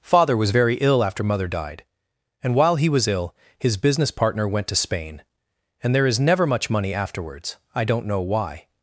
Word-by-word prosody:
Father 170 Hz, -8 st, +4 dB
was 110 Hz, -2 st, +1 dB
very 120 Hz, +2 st, +3 dB
ill 135 Hz, -2 st, +3 dB
after 105 Hz, +2 st, -3 dB
Mother 105 Hz, -3 st, -1 dB
died; 80 Hz, -3 st, -8 dB, 0.6 s
and 125 Hz, -1 st, -1 dB
while 160 Hz, +5 st, +5 dB
he 165 Hz, +1 st, +2 dB
was 135 Hz, -7 st, +2 dB
ill 90 Hz, -4 st, -3 dB, 0.2 s
his 120 Hz, -6 st, 0 dB
business 145 Hz, +5 st, +2 dB
partner 110 Hz, -2 st, -1 dB
went 105 Hz, 0 st, -3 dB
to 100 Hz, -, -4 dB
Spain 80 Hz, -3 st, -2 dB, 0.6 s
and 120 Hz, +2 st, +1 dB
there 135 Hz, 0 st, +4 dB
is 125 Hz, -2 st, +1 dB
never 175 Hz, +6 st, +4 dB
much 125 Hz, -7 st, -1 dB
money 100 Hz, -3 st, -1 dB
afterwards. 95 Hz, -4 st, -7 dB, 0.2 s
I 120 Hz, -2 st, -1 dB
don't 115 Hz, 0 st, -1 dB
know 100 Hz, -2 st, -2 dB
why. 90 Hz, -4 st, -4 dB
110 Hz, 195 wpm, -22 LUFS, 95-130 Hz, 0.6 s, while